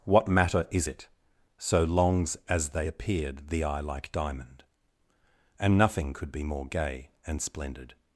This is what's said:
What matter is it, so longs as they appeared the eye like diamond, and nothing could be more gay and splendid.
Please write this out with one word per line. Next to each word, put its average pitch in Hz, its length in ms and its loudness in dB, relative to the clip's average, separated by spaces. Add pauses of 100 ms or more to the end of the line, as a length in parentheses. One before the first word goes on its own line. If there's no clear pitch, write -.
What 98 240 6
matter 92 440 4
is 85 160 0
it, - 220 -10 (500)
so 85 260 2
longs 90 540 2 (100)
as 80 220 -2
they 80 180 -4
appeared 73 640 -6
the 80 140 -2
eye 73 180 -4
like 71 300 -10
diamond, 67 520 -6 (960)
and 98 180 6
nothing 98 360 2
could 71 180 -10
be 73 120 -6
more 73 240 -4
gay 67 420 -4 (160)
and 76 160 -4
splendid. 65 540 -10 (200)